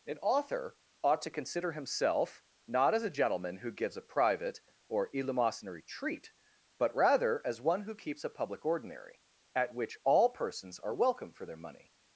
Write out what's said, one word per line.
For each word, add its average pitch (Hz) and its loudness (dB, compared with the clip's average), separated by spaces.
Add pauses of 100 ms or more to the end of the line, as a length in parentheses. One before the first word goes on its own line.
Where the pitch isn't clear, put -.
An 156 -6
author 214 -2 (260)
ought 151 4
to - -8
consider 170 -4
himself, 135 0 (240)
not 127 4
as 226 0
a 214 -2
gentleman 98 0
who 117 -6
gives 104 -2
a 92 -8
private 101 2 (280)
or 104 0
eleemosynary 120 0
treat, - -8 (460)
but 117 2
rather 139 4
as 117 -4
one 170 0
who 214 -8
keeps - -8
a 143 -4
public 101 -6
ordinary, 90 -4 (320)
at 123 0
which 117 -4
all 180 6
persons 95 -6
are 107 -4
welcome 208 0
for 92 -12
their 82 -10
money. 82 -14 (240)